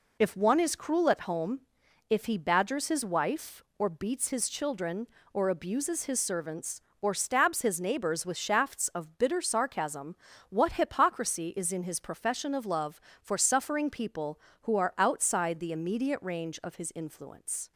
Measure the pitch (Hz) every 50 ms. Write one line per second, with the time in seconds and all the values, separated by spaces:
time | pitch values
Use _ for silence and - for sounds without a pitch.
0 | _ _ _ _ 220 - - 185 202 214 254 320 349 302 - - - - 302 339
1 | 349 285 202 - - - 175 165 160 185 254 269 _ _ _ _ _ _ _ _
2 | _ _ 220 208 - - 226 185 147 - 170 180 202 - 269 285 - - 320 285
3 | - 190 170 165 147 175 277 320 - - - - _ _ _ _ 208 196 165 -
4 | - 208 269 - - - 269 240 - - - - 294 294 262 180 185 170 170 202
5 | 240 _ _ - _ _ _ 196 196 190 180 156 - 180 208 269 285 - 339 320
6 | - - 262 240 - - 190 170 151 160 156 165 - - - - _ _ _ _
7 | - 208 190 - - - 247 254 294 349 330 - - 220 175 165 180 185 262 294
8 | 202 160 165 165 - 180 165 - - - 208 220 277 - - - - - _ 175
9 | 160 156 _ _ 240 262 339 359 - - - 220 254 262 - 202 156 151 151 143
10 | 139 151 185 _ - - - - - _ 190 202 285 339 - - 330 - - -
11 | 285 359 - - 190 - - - 165 170 - - 180 151 190 185 175 185 170 -
12 | - - 165 - - 226 269 - - 294 277 277 226 202 175 156 151 151 160 -
13 | _ - - _ _ - 202 180 - - 262 269 - - 294 294 294 285 - -
14 | 233 - _ 160 151 147 151 _ - - - _ _ 233 220 202 180 - - -
15 | 190 240 285 - - - - 190 175 170 170 160 175 165 160 160 165 175 208 240
16 | 262 277 285 - - 185 175 165 165 165 156 - - 180 - - 185 - - 165
17 | 165 151 - - 147 131 - - _ - - - - - _